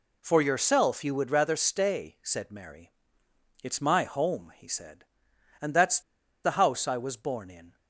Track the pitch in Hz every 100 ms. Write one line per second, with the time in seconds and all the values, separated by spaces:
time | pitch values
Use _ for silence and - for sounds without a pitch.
0 | _ _ - 165 143 135 - 277 165 -
1 | 143 135 127 147 151 156 - - 196 170
2 | 80 _ - - 101 104 87 76 85 _
3 | _ _ _ _ _ _ 131 - 143 175
4 | 139 139 165 139 82 - - - 80 76
5 | _ _ _ _ _ _ 151 151 185 -
6 | _ _ _ _ 175 175 175 123 - 123
7 | 131 117 151 120 92 90 85 _